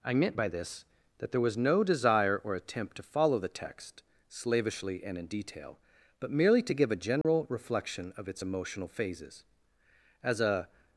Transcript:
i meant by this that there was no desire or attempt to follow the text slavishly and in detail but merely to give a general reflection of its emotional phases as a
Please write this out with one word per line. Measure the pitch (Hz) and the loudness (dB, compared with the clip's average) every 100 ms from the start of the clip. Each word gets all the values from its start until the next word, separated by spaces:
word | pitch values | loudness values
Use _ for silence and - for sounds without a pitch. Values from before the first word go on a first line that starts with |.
i | 127 | 2
meant | 127 180 - | 2 2 0
by | 104 | -2
this | 85 90 - - _ _ _ | -2 -8 -12 -18 _ _ _
that | 110 | -2
there | 127 | 2
was | 120 107 | 2 2
no | 131 185 | 4 4
desire | 196 156 117 110 98 101 | 4 4 6 6 4 0
or | 107 92 | -2 -6
attempt | - - 101 - | -6 -8 -6 -10
to | |
follow | - 147 156 120 | -6 2 4 4
the | 90 | -2
text | - 80 - - - _ _ _ | -8 -12 -12 -18 -20 _ _ _
slavishly | - 120 117 113 - 95 90 | -8 0 0 0 -4 -6 -6
and | 101 90 | -8 -10
in | 85 | -6
detail | 104 - 78 69 - _ _ _ _ | -8 -8 -14 -16 -18 _ _ _ _
but | 127 | -4
merely | 143 180 240 | 4 6 4
to | 247 | 2
give | 143 131 | 2 2
a | 101 | 2
general | 104 135 156 160 147 | 0 0 2 2 0
reflection | 120 - 113 - - 90 98 | -8 -2 -4 -2 -10 -10 -10
of | 95 | -10
its | - | -8
emotional | 95 95 90 101 90 | -4 -4 -6 -8 -8
phases | - 101 82 71 - _ _ _ _ _ _ _ _ | -6 -6 -6 -12 -18 _ _ _ _ _ _ _ _
as | 123 113 | -2 2
a | 110 98 - _ _ | 4 2 -2 _ _